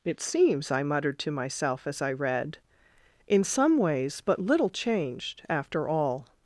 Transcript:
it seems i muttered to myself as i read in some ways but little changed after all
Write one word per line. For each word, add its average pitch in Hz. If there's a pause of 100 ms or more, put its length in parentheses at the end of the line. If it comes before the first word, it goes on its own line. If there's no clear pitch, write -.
it 165
seems 254
i 135
muttered 143
to -
myself 131
as 143
i 139
read 135 (720)
in 196
some 302
ways 143
but -
little 226
changed -
after 156
all 139 (180)